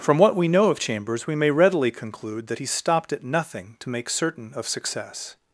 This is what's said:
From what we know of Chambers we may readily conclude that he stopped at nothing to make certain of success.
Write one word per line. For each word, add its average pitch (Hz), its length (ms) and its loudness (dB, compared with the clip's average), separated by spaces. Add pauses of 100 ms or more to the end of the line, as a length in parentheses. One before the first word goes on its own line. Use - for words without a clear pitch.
From 147 160 4
what 208 180 6
we 175 120 2
know 185 240 6
of - 80 -2
Chambers 110 500 -4
we 156 80 -4
may 151 140 2
readily 151 420 4
conclude 110 560 -10
that 117 100 -4
he 139 80 -8
stopped - 460 -2
at 143 100 -6
nothing 123 580 -6
to - 100 -10
make 120 180 -6
certain 127 480 -6
of 113 100 -6
success. - 720 -8 (180)